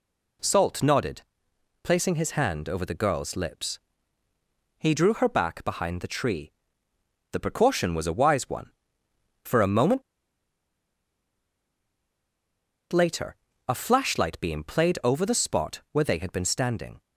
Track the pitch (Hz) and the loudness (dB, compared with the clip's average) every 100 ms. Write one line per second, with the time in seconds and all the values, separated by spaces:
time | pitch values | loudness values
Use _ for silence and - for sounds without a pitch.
0 | _ _ _ _ - 202 185 - 160 139 | _ _ _ _ 2 4 2 2 2 2
1 | 82 64 _ _ _ _ _ _ - 175 | 0 -10 _ _ _ _ _ _ -2 0
2 | 190 160 160 - 120 78 76 90 92 85 | 2 0 -2 0 -2 -2 -4 -4 -4 -2
3 | 104 78 73 92 87 - - - _ _ | 0 -2 -4 -4 -6 -6 -8 -8 _ _
4 | _ _ _ _ _ _ _ _ 160 151 | _ _ _ _ _ _ _ _ 0 4
5 | 185 226 240 113 85 - - - 85 87 | 2 4 0 2 -2 -4 -8 -4 -4 -4
6 | - - 127 85 73 _ _ _ _ _ | -6 -4 -2 -2 -8 _ _ _ _ _
7 | _ _ _ 90 98 - 247 - 92 82 | _ _ _ -6 -6 2 2 2 -2 0
8 | 80 85 147 139 - 62 - _ _ _ | -2 2 2 2 -2 -10 -10 _ _ _
9 | _ _ _ _ - 123 98 104 156 269 | _ _ _ _ 0 2 4 4 4 2
10 | _ _ _ _ _ _ _ _ _ _ | _ _ _ _ _ _ _ _ _ _
11 | _ _ _ _ _ _ _ _ _ _ | _ _ _ _ _ _ _ _ _ _
12 | _ _ _ _ _ _ _ _ _ 175 | _ _ _ _ _ _ _ _ _ 2
13 | 175 - 104 - _ _ - 123 - 247 | 2 0 -10 -12 _ _ -6 -6 2 2
14 | 262 - 85 - 87 76 76 - 170 175 | 2 0 -2 -2 -4 -4 -4 0 0 2
15 | 120 143 196 240 - 90 78 - _ 147 | 0 0 0 -2 0 -2 -2 -8 _ -2
16 | 151 85 90 92 90 - 123 110 62 - | 0 -2 -2 -4 -2 -2 -2 -2 -8 -16
17 | _ | _